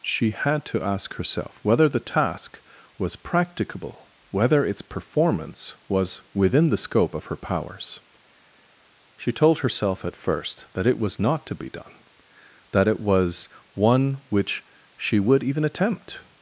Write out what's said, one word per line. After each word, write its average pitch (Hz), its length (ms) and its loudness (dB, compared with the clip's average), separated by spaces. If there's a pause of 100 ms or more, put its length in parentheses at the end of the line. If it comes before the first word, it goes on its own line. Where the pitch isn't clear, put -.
She - 300 -2
had 147 340 -2
to - 160 -4
ask 98 340 -4
herself - 480 -6
whether 123 240 4
the 131 120 0
task - 600 -4 (360)
was 90 180 -2
practicable, - 960 -4 (200)
whether 127 340 4
its 95 160 -2
performance - 960 -2 (120)
was 95 440 0
within 110 380 4
the 107 80 2
scope 87 380 0
of 78 120 -8
her 82 100 -6
powers. - 640 -8 (1160)
She - 160 -4
told 156 280 4
herself 101 440 -2
at 90 120 -6
first - 580 -4
that 95 120 -2
it 123 120 2
was 104 200 -2
not 135 300 0
to - 80 -8
be - 140 -10
done; - 340 -16 (680)
that 98 140 4
it 104 140 2
was 95 480 2 (260)
one 131 460 2 (100)
which - 340 -2 (320)
she - 220 0
would 123 240 4
even 139 220 -2
attempt. 196 560 -4 (220)